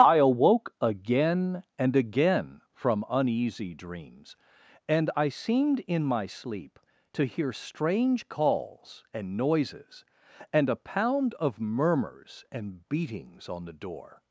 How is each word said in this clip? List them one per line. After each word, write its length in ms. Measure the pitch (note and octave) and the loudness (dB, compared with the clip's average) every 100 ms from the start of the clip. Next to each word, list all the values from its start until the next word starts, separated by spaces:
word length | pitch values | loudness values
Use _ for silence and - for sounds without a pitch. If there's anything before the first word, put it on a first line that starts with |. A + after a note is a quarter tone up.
I 140 | D#3 | 8
awoke 580 | E3 C3+ A#2+ D3+ A3+ - _ | 8 6 6 4 4 0 _
again 800 | A#2 G2+ G2 B2 D#3 F3+ F#3 F3+ - - | -2 -2 0 2 2 0 -2 -6 -10 -2
and 180 | C3 | 2
again 640 | C3+ A2+ A#2 E3+ E3+ C#2+ C#2 _ | 2 2 2 2 2 -2 -14 _
from 320 | _ B2+ G#2 A2 | _ 0 0 0
uneasy 680 | B2+ C3 A2+ A#2+ - F#2+ | 0 0 0 -2 -4 -8
dreams, 600 | D#2+ F2 F2 C#2+ B1 - - _ _ - - - | -8 -10 -10 -12 -20 -20 -20 _ _ -20 -16 -2
and 240 | D#3 D#3 | 0 0
I 140 | - D3 | 0 -2
seemed 520 | - - B3 D4 C4 | -2 -2 2 2 0
in 240 | - E3+ | 0 -2
my 200 | D3 A#2 | 0 0
sleep 540 | G2 - B2+ G#2 C#2+ _ _ _ _ | -4 -8 -8 -8 -10 _ _ _ _
to 140 | - | -2
hear 260 | C3+ - C#3+ | -2 0 -4
strange 800 | - - - D#3 G3+ B3+ B3 - | -6 -14 -4 -2 0 0 0 -4
calls 720 | - D3+ G2+ A1+ G2 - - _ | 0 2 2 -2 -16 -20 -20 _
and 240 | A2 F#2+ G2 | -8 -6 -2
noises 680 | C3+ D#3+ C3 - - - _ _ _ - - | 0 0 0 -8 -18 -20 _ _ _ -20 0
and 160 | D3+ C#3 | 2 2
a 80 | A2+ | -2
pound 580 | - F#3+ A3+ C#4 C4 | -4 -2 0 0 -2
of 240 | - C#3+ G#2+ | 0 -4 -2
murmurs 880 | A2 A#2 D#3+ D#3 D#2+ C2+ - - - | -4 0 2 2 -2 -8 -20 -20 -12
and 400 | B2 G2+ F2+ _ | -10 -10 -12 _
beatings 600 | D#3 D3+ G#2+ B1+ F#2 - | -4 -4 -8 -12 -18 -10
on 160 | F2 | -10
the 80 | E2+ | -10
door. 480 | D2+ F#2+ D#2 - - _ | -10 -10 -10 -14 -20 _